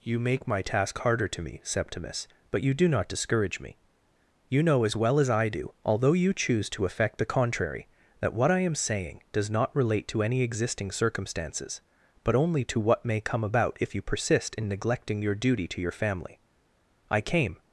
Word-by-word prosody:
You 120 +1 -1
make 125 +2 0
my 95 -2 0
task 95 +1 0
harder 115 -2 +2
to - - -6
me, - - -11
Septimus, - - -4 0.2
but - - -1
you 135 0 +3
do 180 +6 +5
not 130 - +1
discourage 105 -6 0
me. - - -15 0.7
You 140 +4 +4
know 145 -8 +5
as 110 +1 +1
well 115 +7 +3
as 140 -3 +4
I 110 -1 +3
do 110 - -6
although 130 +7 +4
you 180 +2 +3
choose 120 - 0
to - - -1
affect - - -1
the - - +1
contrary 120 -2 -1 0.3
that - - -1
what 120 - +3
I 185 0 +4
am 180 -3 +1
saying 105 - -2
does 105 0 -1
not 110 +5 0
relate 110 -7 +1
to 110 - 0
any 125 +4 +1
existing 115 -4 -2
circumstances, 100 -1 -3 0.4
but 115 - +3
only 150 +1 +3
to 115 - -1
what 115 +2 +3
may 110 -2 0
come 115 +1 -2
about 105 - +1
if - - -2
you - - -3
persist - - +1
in 110 -1 -3
neglecting 105 +1 -2
your 105 -1 0
duty 105 -5 +1
to 90 - -7
your 85 -1 -2
family. 100 -5 -4 0.7
I 105 - +4
came 140 - 0
115 Hz, 200 wpm, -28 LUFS, 105-130 Hz, 0.7 s, do